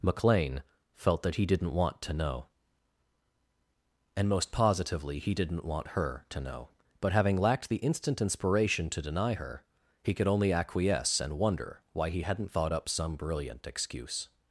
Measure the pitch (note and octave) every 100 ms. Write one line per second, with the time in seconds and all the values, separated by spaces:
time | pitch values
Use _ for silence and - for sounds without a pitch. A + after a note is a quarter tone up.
0 | F2+ - A2+ G#2+ D2 C2 - _ _ _
1 | - E2+ F2 D#2+ F#2+ F#2 F2 E2+ E2+ -
2 | - D#2 D2+ B1+ - _ _ _ _ _
3 | _ _ _ _ _ _ _ _ _ _
4 | _ - G2+ G2 - - A2 F2+ F2 E2
5 | C#2+ D2 G#2 G2 E2 E2 D#2+ D#2 - -
6 | D2 A#1+ _ - C2+ B1+ B1 _ _ _
7 | G2 G#2 G2+ F#2+ G#2 C3 - A2+ C#3 E3
8 | - C3 G#2 - F#2+ G2+ G#2+ - E2 -
9 | D2 E2 A2+ A2+ C#2 - _ _ _ _
10 | - F#2+ G2 G2+ G2+ F2 E2+ F#2 F#2 D2+
11 | - - C#2 D2+ G#2+ F2+ - - _ E2
12 | D#2+ F2 E2 G2+ G2 - D#2+ D#2+ - -
13 | E2 D2+ D2+ D#2 C2+ - - - - B1+
14 | A#1+ - - _ _